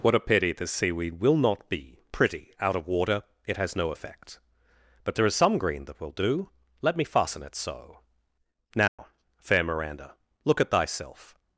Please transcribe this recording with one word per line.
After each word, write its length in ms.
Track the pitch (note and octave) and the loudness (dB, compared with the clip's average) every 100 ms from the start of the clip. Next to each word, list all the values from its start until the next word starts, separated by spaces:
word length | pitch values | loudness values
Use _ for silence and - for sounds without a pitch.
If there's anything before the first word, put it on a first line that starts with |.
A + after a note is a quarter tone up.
What 140 | A2+ | 4
a 40 | A2+ | 2
pity 320 | - G#2 F2+ | 4 2 2
this 200 | - F2 | -2 -6
seaweed 500 | - F#2 E2+ E2+ E2 | -2 -2 -2 -4 0
will 160 | A2+ D#3 | 2 4
not 320 | B2 G2+ - | 2 0 -6
be 300 | E2 C2+ - _ | -8 -8 -20 _
pretty 380 | - A#2+ D#2+ - - | 0 0 0 -14 -4
out 160 | G2 | -2
of 120 | F#2 E2+ | -2 -2
water; 340 | F2 F#2 G2+ - _ | 0 2 0 -4 _
it 120 | - G2 | -8 -4
has 180 | F#2 | -2
no 160 | F#2 E2+ | -2 -4
effect; 480 | D2 - - - - _ _ _ _ _ _ | -4 -12 -16 -20 -20 _ _ _ _ _ _
but 100 | - | -6
there 140 | A2 A2 | 0 0
is 80 | |
some 240 | - F3+ A3 | 4 2 2
green 260 | F2+ D2 | -2 -4
that 160 | C#2 - | -10 -10
will 220 | D2+ - | -10 -2
do, 260 | G2+ D3+ G3 _ _ _ | -2 -2 -6 _ _ _
let 160 | D3 E3+ | -2 -2
me 60 | |
fasten 400 | D3+ A#2+ F2 - | 0 2 0 -4
it 100 | C#2+ | -12
so. 460 | - - C2 - - _ _ _ _ _ _ _ A2+ | -10 -10 -10 -16 -20 _ _ _ _ _ _ _ 0
Now, 300 | G#2 - - _ _ _ | 0 0 -20 _ _ _
fair 240 | - F#2+ | 0 2
Miranda, 540 | E2+ D#2+ D#2 D2 C#2 - _ _ | 2 -4 -6 -10 -16 -20 _ _
look 160 | - D3+ | 0 2
at 100 | C#3 | 2
thyself. 680 | F#2 D#2+ - C2+ - - _ _ | 2 0 -6 -12 -16 -20 _ _